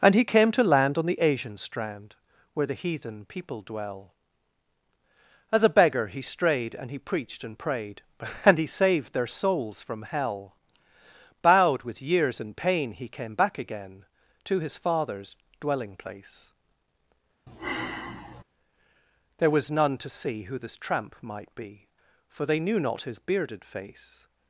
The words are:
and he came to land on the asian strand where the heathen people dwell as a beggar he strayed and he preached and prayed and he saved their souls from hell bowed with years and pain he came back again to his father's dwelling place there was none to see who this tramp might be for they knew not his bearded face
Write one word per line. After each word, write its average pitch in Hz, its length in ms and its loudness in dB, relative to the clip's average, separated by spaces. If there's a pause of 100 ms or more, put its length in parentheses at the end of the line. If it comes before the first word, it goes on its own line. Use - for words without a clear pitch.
and 196 140 8
he 240 80 6
came 226 300 6
to 254 100 4
land 139 340 4
on 160 80 0
the 180 140 -2
asian 127 380 0
strand 107 580 -8 (380)
where 143 140 0
the 135 60 -4
heathen 117 540 -6
people 139 340 -8
dwell 101 520 -8 (1400)
as 220 140 6
a 214 40 6
beggar 143 380 6
he 98 140 -8
strayed 127 520 -2
and 131 160 -10
he 135 100 -10
preached - 440 -6
and 110 160 -12
prayed 113 420 -6 (440)
and 185 120 10
he 156 100 0
saved 185 460 2
their 123 140 0
souls 143 560 -2
from 110 200 -8
hell 107 520 -4 (880)
bowed 175 400 8
with 120 180 -8
years 143 380 2
and 107 160 -8
pain 160 380 0
he 120 160 -14
came 113 260 -10
back 190 240 2
again 98 460 -10 (400)
to 190 160 0
his 156 160 -6
father's 131 580 -2 (240)
dwelling 127 380 -4
place - 540 -16 (3000)
there 160 100 4
was 147 220 2
none 147 260 2
to 131 120 -10
see 110 340 -6
who 123 140 -8
this 113 200 -10
tramp 127 440 -6
might 104 340 -12
be 104 320 -14 (420)
for - 160 -6
they 156 140 0
knew 196 200 0
not 127 220 -2
his 117 160 -10
bearded 175 480 -4
face - 600 -14 (240)